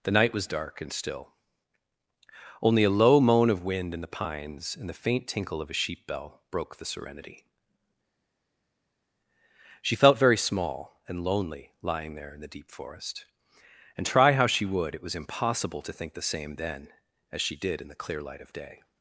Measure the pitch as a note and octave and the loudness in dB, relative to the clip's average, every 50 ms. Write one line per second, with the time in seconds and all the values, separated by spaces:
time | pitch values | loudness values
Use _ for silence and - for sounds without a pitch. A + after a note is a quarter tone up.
0 | _ - G2+ G#2+ A2 A#2+ - G#2 F#2 - D#2+ D2+ D#2 D2 _ - D#2+ C#2+ - - | _ 4 4 4 4 4 2 -4 -4 -2 -4 -4 -4 -6 _ -12 -12 -10 -8 -8
1 | - - C#2+ C2+ C2+ _ _ _ _ _ _ _ _ _ _ _ _ _ _ _ | -6 -6 -8 -8 -12 _ _ _ _ _ _ _ _ _ _ _ _ _ _ _
2 | _ _ _ _ _ _ - - - - - - - A2+ A2+ A2 G#2+ G2+ G2 G#2 | _ _ _ _ _ _ -20 -20 -20 -20 -14 0 2 4 6 6 6 4 6 6
3 | A2 A#2+ C#3+ D3 C3+ A#2 A#2 A#2 A#2 A#2 G#2 F2+ F2+ F#2+ F#2+ F#2+ F2+ F2 E2+ E2+ | 8 8 8 8 8 6 6 6 6 4 2 0 0 -4 -2 -2 -4 -4 -6 -6
4 | E2 - - - F#2+ E2 D#2 D2 D2 D2+ D2+ C#2 - - - - A#2 F2 E2+ - | -8 -10 -6 -6 -6 -4 -4 -6 -8 -10 -12 -10 -10 -12 -10 -8 -8 -10 -10 -4
5 | - B2 B2 B2+ B2 - - G#2+ G2 - E2+ D#2 D2+ - - - - - F2 _ | -2 0 0 0 -2 -4 -6 -6 -4 -4 -4 -6 -6 -4 -4 -6 -4 -6 -8 _
6 | _ - D2+ C#2 C#2+ D2 - _ _ _ - F2 D#2 _ - - D#2+ - - - | _ -8 -8 -8 -8 -12 -18 _ _ _ -4 -4 -4 _ -10 -10 -10 -8 -8 -8
7 | - C#2 C#2+ D2 C#2+ - - _ _ _ _ _ _ _ _ _ _ _ _ _ | -10 -12 -12 -14 -16 -18 -20 _ _ _ _ _ _ _ _ _ _ _ _ _
8 | _ _ _ _ _ _ _ _ _ _ _ _ _ _ _ _ _ _ _ _ | _ _ _ _ _ _ _ _ _ _ _ _ _ _ _ _ _ _ _ _
9 | _ _ _ _ _ _ _ _ _ _ _ _ - - - _ - - C#3+ - | _ _ _ _ _ _ _ _ _ _ _ _ -20 -20 -20 _ -2 -2 2 8
10 | - C#3 C3+ A2+ C3+ B2+ A2+ G#2 - - G#2 F#2+ F2 D#2 C2 C2 C2+ - _ _ | 8 8 8 8 6 6 6 6 2 0 0 -2 -2 -2 -4 -8 -12 -16 _ _
11 | _ - F2+ F2+ F2 F#2 G2 G#2 F#2+ D#2+ D#2 C#2+ - _ _ _ - F2+ E2 D#2+ | _ -8 -8 -4 0 0 0 0 0 -2 -6 -10 -14 _ _ _ -6 -4 -4 -4
12 | D#2 D#2 D2+ D2+ D2 C#2+ C#2+ D2 D2+ D2 - D2+ D2 _ - - C#2 B1+ D2+ E2+ | -6 -8 -10 -12 -12 -14 -14 -16 -16 -14 -16 -16 -16 _ -14 -14 -12 -14 -12 -12
13 | - - - - - _ _ _ _ _ _ _ _ _ - _ _ _ _ - | -12 -12 -12 -12 -18 _ _ _ _ _ _ _ _ _ -20 _ _ _ _ -6
14 | F#2 - - C3 C3 C#3+ C#3 C3+ B2+ A#2 - - G#2 F#2+ F#2+ F#2 E2 D2+ D2 D#2+ | -6 2 4 6 6 6 6 4 2 2 2 -2 -2 -2 -2 -2 -2 -4 -6 -10
15 | F2+ F2 - E2+ D2 - - - A#2+ A#2 A2+ - - E2+ D#2+ D2 - - E2 - | -10 -8 -8 -8 -10 -10 -8 -4 -4 -2 -2 -2 -4 -6 -6 -8 -10 -12 -12 -10
16 | E2 D2+ _ - - - - D#2+ D2+ D2 D2 D2 D#2+ E2 D2+ C#2 D2 - _ _ | -12 -12 _ -6 -6 -6 -6 -6 -8 -10 -8 -8 -8 -8 -8 -10 -14 -20 _ _
17 | _ _ _ _ _ _ - E2+ - - D2+ C#2+ - F#2 E2 - - D2 D2 - | _ _ _ _ _ _ -8 -8 -6 -6 -6 -6 -4 -4 -4 -6 -8 -14 -14 -12
18 | - - E2 D2+ C#2+ C#2 C#2+ C#2 - - - D2 D2 C#2 - _ _ _ _ _ | -10 -8 -8 -8 -8 -10 -14 -16 -18 -16 -14 -14 -14 -14 -18 _ _ _ _ _